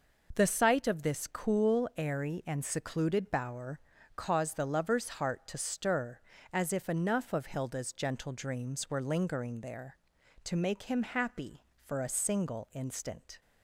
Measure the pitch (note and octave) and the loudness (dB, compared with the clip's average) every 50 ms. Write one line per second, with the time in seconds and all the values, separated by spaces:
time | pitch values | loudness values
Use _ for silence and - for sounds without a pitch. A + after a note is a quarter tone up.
0 | _ _ _ _ _ _ - - G3+ F#3 - - A#3 A3+ B3 C#4 - A#3 F#3+ D#3+ | _ _ _ _ _ _ 4 4 4 4 6 4 6 6 6 6 4 0 -2 2
1 | D3 D#3 C#3+ - - - - - - A3 G#3+ G#3 G#3+ A3 A3+ A#3+ B3 - _ - | 0 -2 -2 0 -6 -8 -10 -4 0 2 4 6 6 6 4 4 2 -2 _ -2
2 | D#3 D3 C#3+ C#3 C#3+ D3 D#3+ F3+ - - D3+ C#3+ C#3 - - D#3+ - - - E3 | -2 0 0 0 -2 -2 -4 -4 -4 -2 -2 -2 -2 -2 -4 -4 -4 -2 0 2
3 | D#3+ D#3+ E3+ G#3 G3 - - C3+ B2 B2 A#2+ B2 B2 B2+ D3+ - - _ _ - | 2 4 4 2 0 2 -2 -2 -2 -2 -6 -8 -8 -8 -8 -10 -12 _ _ -20
4 | - _ - - - - F3 D#3+ D#3+ D#3 - - C#3+ C3+ D3 D#3 E3 - A#3 A#3+ | -20 _ -12 -8 0 2 2 2 2 0 -2 -2 -2 2 2 2 2 4 2 0
5 | - - - - D3 C3+ B2 - _ - - D3 - - - - - G3 F3+ D3 | 0 -4 -4 -2 0 0 0 -2 _ -10 -8 -6 -6 -6 -6 -2 2 2 2 2
6 | A#2+ A#2+ A#2+ - _ _ - - - - - F#3 F#3 D#3 G3 F#3 - - E3+ E3 | 0 -2 -10 -16 _ _ -20 -20 -16 -2 0 0 0 2 0 -2 0 0 2 2
7 | E3+ G3 A3 C4 B3+ - - D#3 C3 - - D3 C3+ B2 C#3 C3 B2 - - - | 4 4 2 2 0 0 -2 -2 -2 -2 -2 -2 -2 -2 -2 -4 -4 -6 -4 -2
8 | - C3+ C3 - - C#3+ C3 - - C3+ C3 B2 B2 B2+ C3+ - - - D3 C3+ | 0 0 0 -2 -4 -8 -6 -4 -4 -4 -4 -2 -4 -4 -4 -6 -4 -2 -2 -2
9 | B2+ C3+ D#3 E3+ F#3 E3+ D#3 C3 A#2+ A#2+ A#2+ A2+ A#2 B2+ A#2 A#2+ B2+ C3+ - _ | 0 2 2 2 2 2 0 -2 -2 -2 -4 -6 -6 -8 -10 -10 -10 -14 -16 _
10 | _ _ _ _ _ _ _ - - - F3 E3+ F3 F#3 G3+ - - - B3+ B3 | _ _ _ _ _ _ _ -14 -6 0 0 2 2 2 0 -2 -2 0 0 0
11 | A3+ - - B3 B3 A#3+ - - C#3 - C#3 - _ _ _ _ _ - C#3+ C3+ | 0 0 0 -2 -2 -2 -4 -8 -10 -10 -12 -16 _ _ _ _ _ -4 -2 -2
12 | B2+ B2 - - - - G#3 G3+ F#3 C#3 A#2+ A2+ G#2+ _ - C3 C3 C3 - - | -2 -2 -2 0 0 2 2 2 0 -2 -4 -8 -10 _ -8 -6 -6 -6 -6 -6
13 | - C3 - A#2 _ - - - _ _ _ _ | -8 -8 -8 -8 _ -20 -20 -20 _ _ _ _